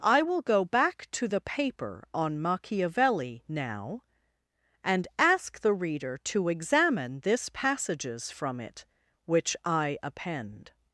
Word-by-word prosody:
I 280 - +7
will 345 +2 0
go 205 -8 +3
back 260 - +2
to 240 - -1
the 200 -3 0
paper 275 +2 -4
on 155 -2 -1
Machiavelli 180 - 0
now, 145 - -6 0.8
and 185 -1 +2
ask 350 +4 +5
the 215 -2 +4
reader 150 -8 -4
to 195 -4 0
examine 165 - +2
this 225 - +1
passages 160 - -2
from 130 -4 -5
it 110 - -13 0.4
which 165 -1 +2
I 155 -4 0
append. 135 - -8
175 Hz, 125 wpm, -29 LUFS, 145-240 Hz, 0.8 s, I